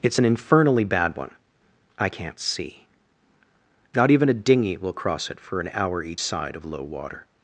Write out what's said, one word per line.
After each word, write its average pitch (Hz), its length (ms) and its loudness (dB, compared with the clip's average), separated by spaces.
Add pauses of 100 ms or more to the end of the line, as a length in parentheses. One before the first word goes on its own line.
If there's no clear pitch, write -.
It's 123 180 2
an 127 80 4
infernally 123 600 4
bad 87 320 0
one, 69 140 -10 (680)
I 98 100 0
can't 80 320 -10
see. - 480 -10 (1080)
Not 127 160 4
even 143 180 6
a 131 40 4
dinghy 110 440 2
will 87 160 -6
cross - 380 -6
it - 80 -14
for - 200 -8
an 87 140 -6
hour 90 300 -2
each 85 180 -10
side 76 380 -6
of 80 80 -14
low 78 180 -8
water." 71 440 -12 (160)